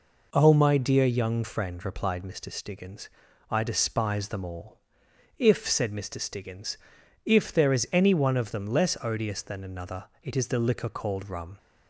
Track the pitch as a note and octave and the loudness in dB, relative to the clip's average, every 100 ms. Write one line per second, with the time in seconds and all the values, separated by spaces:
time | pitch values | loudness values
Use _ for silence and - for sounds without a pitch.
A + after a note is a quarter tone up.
0 | _ _ _ D3 D#3 D3+ D3 C#3+ B2+ C3+ | _ _ _ 6 8 8 6 4 4 4
1 | C3 A#2+ A2+ A#2 A2 - F#2+ F2 G2 - | 4 2 0 0 -2 -4 -4 -4 -6 -2
2 | G2 F2+ F#2+ - - - - F#2+ F#2+ G#2 | -2 -2 -6 -10 -10 -10 -10 -10 -12 -14
3 | - _ _ _ _ A2 A2 G#2 - - | -16 _ _ _ _ -2 0 -2 -2 0
4 | A2 G#2 G2 G2+ F2+ E2+ F#2+ _ _ _ | 0 -2 -4 -6 -6 -10 -14 _ _ _
5 | _ _ _ _ A#3+ - - - A#2 G#2 | _ _ _ _ 4 4 0 -2 -2 -4
6 | - - - G2+ F#2 F#2 A2 - - - | -8 -8 -8 -8 -10 -12 -12 -12 -16 -20
7 | _ _ - A3 - - C#3 C3 - F3+ | _ _ 2 2 4 2 4 2 2 2
8 | G3 F3 C3+ B2+ A2 G#2+ G2+ C3 F3+ - | 4 4 2 0 -2 -6 -2 0 0 -2
9 | A#2 A2 G#2+ G2 - G2 F#2+ F#2 F2+ F#2 | -4 -4 -4 -6 -8 -10 -8 -10 -8 -10
10 | - _ C#3 C3 A#2+ B2 A#2 A#2 A2+ - | -12 _ -6 -4 -2 0 0 -2 -4 -6
11 | G#2+ G2 G2+ F2 E2+ G2 _ _ | -4 -4 -6 -8 -10 -16 _ _